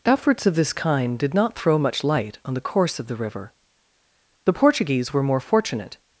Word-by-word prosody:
Efforts 265 -1 +3
of 190 - +3
this 160 -2 +1
kind 130 -7 -1
did 140 +4 -2
not 220 +3 +2
throw 160 -2 +2
much 135 -4 -1
light 135 -8 -1
on 130 - -6
the 130 - -4
course 185 +3 0
of - - -7
the 120 - -7
river. 110 -2 -8 0.9
The 185 - +4
Portuguese 145 - +2
were 140 - +2
more 135 -1 +1
fortunate. 220 - -1
145 Hz, 195 wpm, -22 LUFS, 130-195 Hz, 0.9 s, The